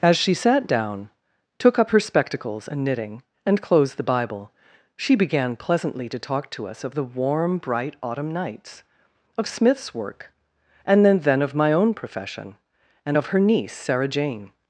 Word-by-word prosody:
As 170 0 +7
she 185 +2 +3
sat 250 +8 +3
down, 105 - -3 0.5
took 245 0 +6
up 230 -1 +3
her 215 - +7
spectacles 145 - -2
and 140 -2 -5
knitting, 115 -3 -4 0.2
and 200 0 +3
closed 140 -6 +3
the - - -4
Bible, 115 -5 -3 0.4
she 275 - +2
began 145 - +1
pleasantly 155 -8 -2
to 125 +1 -8
talk 135 0 -5
to 110 - -8
us 110 +4 -11
of 135 +2 -9
the 150 - -2
warm, 140 +8 -1
bright 135 -1 -4
autumn 140 +6 -6
nights, 180 +2 -8 0.5
of 225 -2 -2
Smith's 265 +3 +1
work, - - -10 0.5
and 200 +1 +7
then 200 -1 +6
then 140 -3 +3
of 145 0 -2
my 150 0 +3
own 210 +8 +3
profession, - - -10 0.5
and 145 +1 +1
of 150 - +1
her 190 -1 +2
niece, 215 +2 +2
Sarah 135 -1 -1
Jane. 135 -9 -4
145 Hz, 175 wpm, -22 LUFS, 125-190 Hz, 0.5 s, As